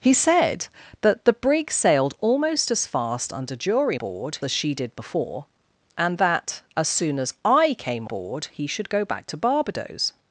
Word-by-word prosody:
He 260 +1 +6
said, 330 +4 +4 0.3
that 215 0 +3
the 240 - +8
brig 290 +7 +1
sailed 140 0 +4
almost 290 +4 +2
as 230 - +2
fast 120 +1 -3
under 130 0 -7
jury 205 - 0
board 115 +5 -6
as 135 - -2
she 150 +2 0
did 130 -4 -6
before, - - -5 0.5
and 175 +1 0
that, 175 -3 +1
as 160 -1 +1
soon 150 -5 +1
as 130 -1 -2
I 310 -2 +6
came 120 - -6
board, 100 +7 -7
he 145 -1 -6
should 210 +7 -4
go 205 0 +1
back - - -6
to 155 - -7
Barbadoes. 275 - -1
175 Hz, 175 wpm, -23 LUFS, -, 0.5 s, the